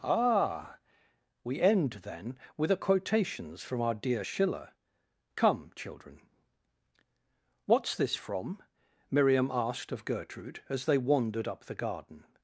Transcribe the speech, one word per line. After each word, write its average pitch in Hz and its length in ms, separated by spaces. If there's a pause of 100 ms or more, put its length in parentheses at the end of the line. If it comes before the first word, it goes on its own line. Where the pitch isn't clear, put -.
"Ah. 175 720 (640)
We 131 180
end 180 320
then 90 460 (180)
with 151 140
a 190 60
quotations 185 840
from 123 180
our 117 120
dear 110 300
Schiller. 127 480 (640)
Come, 123 400
children." 73 460 (1400)
"What's 254 300
this 131 200
from?" 107 480 (480)
Miriam 135 400
asked 123 400
of 117 140
Gertrude 110 640
as 135 160
they 143 120
wandered 117 500
up 98 180
the 107 100
garden. 82 500 (180)